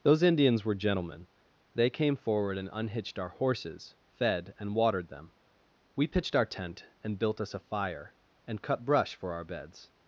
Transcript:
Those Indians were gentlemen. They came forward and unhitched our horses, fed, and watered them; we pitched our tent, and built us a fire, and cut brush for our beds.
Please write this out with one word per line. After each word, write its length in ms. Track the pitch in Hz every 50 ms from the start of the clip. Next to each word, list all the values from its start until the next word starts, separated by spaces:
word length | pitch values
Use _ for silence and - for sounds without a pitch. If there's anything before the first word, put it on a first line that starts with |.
| _
Those 200 | 135 151 156 170
Indians 420 | 180 170 151 143 127 117 110 101
were 100 | 113 104
gentlemen. 520 | 98 104 104 101 95 87 82 76 82 87 _ _ _ _ _ _ _ _ _ _
They 140 | 113 117 123
came 260 | - - 156 147 143
forward 420 | 131 _ 117 107 104 101 98 95
and 120 | 95 95 95
unhitched 480 | - 110 113 107 101 117 101 - - -
our 100 | 92 87
horses, 680 | - - 131 131 123 - - - 80 82 - - _ _ _ _
fed, 420 | _ _ 123 113 98 87 87 95 -
and 180 | - 104 101 104
watered 340 | 110 113 113 101 92 87 82
them; 220 | - 71 78 82 _ _ _ _ _ _ _ _ _ _ _ _ _
we 120 | - 143
pitched 280 | - - 185 - - -
our 100 | 135 113
tent, 400 | - - - 92 87 87 - - - _ _ -
and 160 | 107 104 95
built 220 | 113 107 107 -
us 120 | 107 - -
a 60 | 101
fire, 540 | _ _ 107 104 98 95 85 73 73 - _ _ _ _ _ _ _
and 140 | - 113 101
cut 240 | - - 139 - 120
brush 300 | 131 147 135 110 - -
for 180 | - - 90 85
our 100 | 85 82
beds. 480 | 82 90 78 69 80 90 - - _ _ _ _